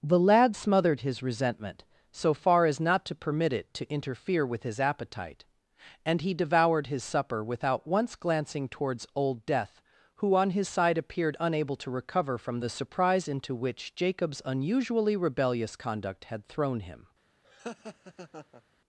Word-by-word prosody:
The 175 +4 +5
lad 215 +5 +8
smothered 190 - +3
his 130 -4 -3
resentment 120 -6 -3 0.3
so 160 - +2
far 175 +3 +5
as 150 -4 +2
not 175 +4 +3
to - - -6
permit 160 0 -1
it - - -4
to 150 - -7
interfere 145 - -1
with 120 -2 -6
his 120 -2 -6
appetite; 140 +2 -3 0.6
and 165 +2 +1
he 190 +4 -1
devoured 165 -3 +4
his 140 -5 -4
supper 135 -8 -2
without 120 +3 -2
once 210 +8 0
glancing 155 -4 -2
towards 130 -1 -5
Old 135 -5 -2
Death, - - -2 0.3
who 200 -2 +2
on 190 +1 +4
his 195 0 -1
side 170 -2 +3
appeared 160 -2 -2
unable 155 -4 0
to 135 - -9
recover 130 +2 -2
from 120 0 -6
the 120 - -3
surprise 185 - +1
into 135 -2 -5
which 125 0 -5
Jacob's 180 -5 -2
unusually 210 - +1
rebellious 125 - -1
conduct 100 -5 -7
had 110 -3 -10
thrown 135 -3 -2
him. 90 -3 -16
150 Hz, 150 wpm, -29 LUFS, 130-180 Hz, 0.6 s, lad